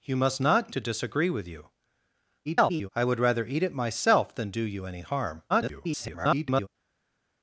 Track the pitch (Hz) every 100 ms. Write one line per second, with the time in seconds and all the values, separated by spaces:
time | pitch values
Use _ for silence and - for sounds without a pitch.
0 | - 131 131 - 135 208 - 139 113 110
1 | 117 143 180 135 87 80 - _ _ _
2 | _ _ _ _ 147 165 170 165 98 117
3 | 123 120 120 117 110 143 180 143 120 -
4 | 220 190 101 - 104 104 110 101 92 90
5 | 82 139 101 80 _ 208 226 - 180 151
6 | - - - 151 131 131 98 _ _ _
7 | _ _ _ _